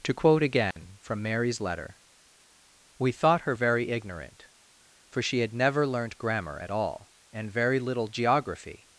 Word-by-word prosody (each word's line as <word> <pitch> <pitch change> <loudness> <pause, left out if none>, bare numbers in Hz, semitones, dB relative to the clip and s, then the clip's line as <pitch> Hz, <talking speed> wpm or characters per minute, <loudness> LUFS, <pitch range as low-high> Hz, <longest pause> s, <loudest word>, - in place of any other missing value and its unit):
To - - 0
quote 155 -2 +6
again 100 - 0
from 110 -1 -6
"Mary's" 115 +2 -1
letter: - - -6 1.0
"We 130 0 +2
thought 160 +7 +4
her 145 - -1
very 120 -1 +2
ignorant, 95 - -8 0.6
for - - -3
she 125 - +1
had 115 0 -1
never 140 +3 +3
learnt 120 -3 -4
grammar 110 -2 -3
at - - -11
all, - - -4 0.2
and 110 -1 -8
very 120 +5 +2
little 125 -3 -3
geography." 120 +5 -1
120 Hz, 155 wpm, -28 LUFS, 110-130 Hz, 1.0 s, quote